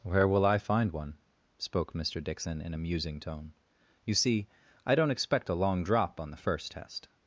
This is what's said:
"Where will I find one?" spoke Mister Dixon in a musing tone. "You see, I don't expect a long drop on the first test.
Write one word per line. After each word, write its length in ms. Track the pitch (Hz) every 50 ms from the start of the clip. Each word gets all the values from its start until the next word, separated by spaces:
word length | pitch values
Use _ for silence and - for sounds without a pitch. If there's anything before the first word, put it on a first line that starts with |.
| -
"Where 240 | 92 87 95 98
will 200 | 98 98 98 98
I 100 | 101 104
find 340 | 104 - - 104 113 117 95
one?" 260 | 80 78 73 73 76 _ _ _ _ _ _ _ _ _
spoke 340 | - - - 92 80 - -
Mister 260 | 85 78 - - 85
Dixon 400 | 73 80 78 - - - 80 78
in 140 | 80 85
a 40 | 80
musing 440 | 80 82 85 87 80 78 80 76 76
tone. 320 | - 80 78 78 78 78 - _ _ _ _ _ _ _ _ _ _
"You 80 | 113 104
see, 340 | - - 127 117 107 101 _ _ _ _ _ _ _ _
I 100 | - 131
don't 140 | 160 160 147
expect 400 | 127 - - - 143 127 - -
a 100 | 87 87
long 240 | 95 98 92 90 85
drop 380 | 90 110 117 98 - - -
on 100 | 80 76
the 80 | 76
first 320 | - - 98 82 73 - -
test. 380 | - - - - - - - _ _ _ _